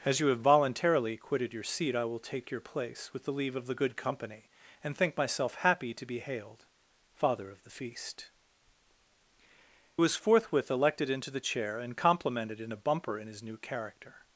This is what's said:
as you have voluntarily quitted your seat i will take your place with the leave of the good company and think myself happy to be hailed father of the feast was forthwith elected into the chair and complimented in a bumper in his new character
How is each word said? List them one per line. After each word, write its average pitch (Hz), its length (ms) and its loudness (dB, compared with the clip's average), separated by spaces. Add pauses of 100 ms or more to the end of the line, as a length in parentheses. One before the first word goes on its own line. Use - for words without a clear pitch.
as 135 160 2
you 151 80 4
have 127 120 4
voluntarily 135 760 4
quitted 123 380 -2
your 110 100 -8
seat 135 320 -2
i 120 100 2
will 117 140 -4
take - 300 -8
your 120 120 -6
place - 520 -8
with - 120 -10
the 143 80 -2
leave 135 220 -2
of 123 120 -6
the 131 80 -2
good 127 200 0
company 110 540 -6 (340)
and 147 140 -4
think 170 180 0
myself 135 400 0
happy 175 380 2
to - 140 -10
be 120 120 -6
hailed 110 460 -8 (480)
father 110 380 0
of 98 120 -20
the - 60 -20
feast - 640 -10 (1700)
was 165 180 6
forthwith 220 540 4
elected 139 400 2
into 135 220 -4
the 135 80 -4
chair 110 400 -4
and 120 160 -8
complimented 120 640 2
in 113 120 -8
a 107 40 -6
bumper 120 420 -2
in 107 80 -10
his 107 160 -14
new 110 160 -12
character - 680 -12 (120)